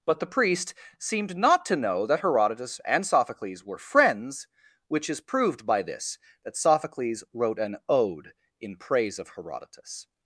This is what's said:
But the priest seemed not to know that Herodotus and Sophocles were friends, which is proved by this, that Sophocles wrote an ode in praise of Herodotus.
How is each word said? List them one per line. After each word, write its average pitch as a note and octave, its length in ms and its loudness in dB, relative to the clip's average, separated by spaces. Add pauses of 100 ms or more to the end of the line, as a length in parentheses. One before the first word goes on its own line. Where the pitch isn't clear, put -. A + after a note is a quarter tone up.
But D#3 140 2
the F3+ 60 -2
priest F3+ 480 0 (260)
seemed G#3 360 -4
not D4 300 4
to G3 100 0
know G#2 320 0
that D3 140 2
Herodotus A#2 640 2
and E3 200 0
Sophocles G#2+ 580 -2
were G2 140 -10
friends, C3+ 680 2 (400)
which D3+ 220 -2
is D3+ 120 -6
proved G#3+ 440 0
by G#2+ 160 2
this, D#2+ 360 -8 (260)
that - 140 -10
Sophocles C3+ 680 0 (100)
wrote A2+ 260 0
an G#2 180 -4 (100)
ode G#2 460 0 (260)
in G2+ 180 -12
praise A2+ 420 -2
of F2+ 100 -12
Herodotus. - 800 -14 (180)